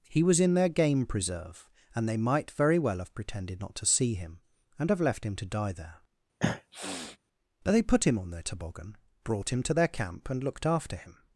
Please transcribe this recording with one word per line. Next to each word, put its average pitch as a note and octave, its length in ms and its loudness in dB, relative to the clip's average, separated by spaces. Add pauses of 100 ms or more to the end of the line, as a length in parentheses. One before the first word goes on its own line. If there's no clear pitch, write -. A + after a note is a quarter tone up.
He D#3 160 2
was F3 160 6
in F3+ 140 6
their F3+ 160 4
game D3 360 4
preserve, F2+ 640 -6 (260)
and A2+ 120 0
they A2+ 100 -2
might B2 340 0
very D3+ 280 4
well A2+ 200 0
have F2+ 140 -10
pretended F#2+ 480 -8
not F#2+ 180 -10
to - 80 -12
see A#2+ 300 2
him E2 260 -10 (380)
and D#3 120 0
have F#3 100 2
left C3+ 240 0
him G#2 100 -4
to G2+ 100 -8
die G#2 280 -4
there; E2+ 240 -14 (1700)
but F#3 80 2
they A3+ 120 6
put - 240 4
him B2+ 100 4
on F2+ 140 -6
their E2+ 120 -12
toboggan, E2+ 540 -10 (260)
brought G#2+ 300 -4
him B2 80 -2
to - 140 0
their E3 120 4
camp, F2+ 420 -6
and C3 140 -4
looked - 220 -6
after D#3+ 300 0
him. - 240 -18 (160)